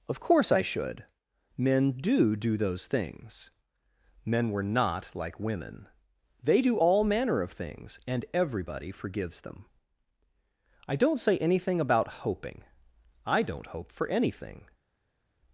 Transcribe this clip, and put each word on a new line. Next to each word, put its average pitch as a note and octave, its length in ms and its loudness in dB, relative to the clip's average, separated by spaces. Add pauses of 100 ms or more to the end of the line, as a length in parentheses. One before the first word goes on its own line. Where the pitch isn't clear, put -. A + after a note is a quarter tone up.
"Of C#3 140 -4
course D#4+ 320 4
I F#2+ 100 4
should. - 440 -6 (520)
Men C3+ 340 4
do C3 440 2
do A2 200 0
those F#2+ 320 -2
things. - 640 -6 (760)
Men A#2 260 2
were G2+ 120 -2
not G2+ 520 -2
like E2+ 240 -6
women. D#2+ 500 -6 (540)
They E3+ 200 4
do A#3+ 160 2
all F#3+ 280 4
manner G#3 380 0
of F2+ 100 -4
things - 540 -10
and B2 260 -2
everybody F#2+ 600 -2
forgives F#2 480 -6
them. - 260 -14 (1200)
I - 100 -2
don't C#4 220 4
say G3+ 200 2
anything F3+ 420 2
about B2 280 4 (160)
hoping. - 400 -6 (640)
I E3+ 160 2
don't D#2+ 260 -6
hope - 240 -10
for - 160 -4
anything. C#3+ 600 -4 (840)